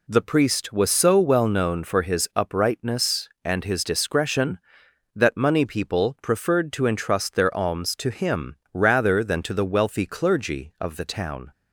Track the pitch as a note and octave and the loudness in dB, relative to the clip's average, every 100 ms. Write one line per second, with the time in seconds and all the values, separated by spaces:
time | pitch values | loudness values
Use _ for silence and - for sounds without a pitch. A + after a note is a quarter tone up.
0 | - A2+ - D3+ C#3 - - G2+ G2 - | 2 0 2 2 2 0 -4 0 0 4
1 | F3 G3 D#3+ B2+ A2+ G2 F2+ E2+ D#2+ G2 | 4 4 4 4 4 2 0 -2 0 -2
2 | F2+ F2 - - G#2 F#2+ A2 A2+ A#2 A#2+ | 0 -2 0 -2 -2 0 0 0 -6 -4
3 | - - - _ - F2+ F#2 F#2 - E2 | -2 -4 -8 _ -4 -4 -2 -4 -2 -4
4 | - D3 D3 - C3 F2+ _ _ _ _ | 0 -2 0 -2 -2 -4 _ _ _ _
5 | _ G#2 A#2 - C#3 D#3 C3 A2 F#2+ F2 | _ 2 2 4 2 2 0 -2 0 2
6 | G#2 C#3 - A2+ - F3 D#3+ - B2 A2 | 0 -2 -4 -2 0 0 -2 -2 0 0
7 | - G2 - - F#2 - F2+ E2+ F2 - | 0 -2 0 0 0 0 -2 -2 -6 -4
8 | B2+ - F#3 G2+ B1+ - _ F2+ G#2+ B2+ | -6 -4 -4 -2 -6 -14 _ 0 2 4
9 | G#2+ F#2+ A2 E2+ - G2 F#2+ G2+ A2 - | 4 2 2 -2 -2 -4 0 0 0 -2
10 | F#2 - F3 F3 - C#2 D2+ _ F2 D#2 | -6 -2 0 0 -2 -8 -8 _ -8 -6
11 | E2+ - E2+ C#2 C2 _ _ | -8 -6 -6 -8 -12 _ _